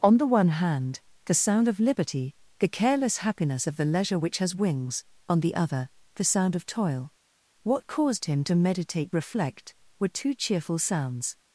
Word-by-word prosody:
On 205 Hz, +3 st, +9 dB
the 295 Hz, -, +2 dB
one 225 Hz, -9 st, +5 dB
hand, 150 Hz, -6 st, -1 dB, 0.3 s
the 180 Hz, -, +2 dB
sound 215 Hz, +7 st, +5 dB
of 225 Hz, -3 st, 0 dB
liberty, 160 Hz, -, 0 dB, 0.2 s
the 195 Hz, -, +3 dB
careless 250 Hz, +5 st, +2 dB
happiness 165 Hz, -, -1 dB
of 155 Hz, -2 st, -4 dB
the 150 Hz, -, 0 dB
leisure 185 Hz, +5 st, +1 dB
which 165 Hz, +2 st, -1 dB
has 185 Hz, -1 st, -1 dB
wings; 135 Hz, -11 st, -2 dB, 0.2 s
on 170 Hz, -2 st, +3 dB
the 170 Hz, +1 st, 0 dB
other, 140 Hz, -6 st, -2 dB, 0.2 s
the 200 Hz, -, -2 dB
sound 185 Hz, -1 st, +3 dB
of 175 Hz, -, -4 dB
toil. 145 Hz, -, -3 dB, 0.5 s
What 255 Hz, +4 st, 0 dB
caused 280 Hz, -9 st, 0 dB
him 145 Hz, -3 st, 0 dB
to 175 Hz, -, +1 dB
meditate 175 Hz, -2 st, 0 dB
reflect, 165 Hz, -, -4 dB, 0.2 s
were 195 Hz, -1 st, +1 dB
two 280 Hz, +9 st, -2 dB
cheerful 175 Hz, -8 st, -1 dB
sounds. 135 Hz, -, -1 dB
180 Hz, 175 wpm, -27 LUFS, 150-210 Hz, 0.5 s, On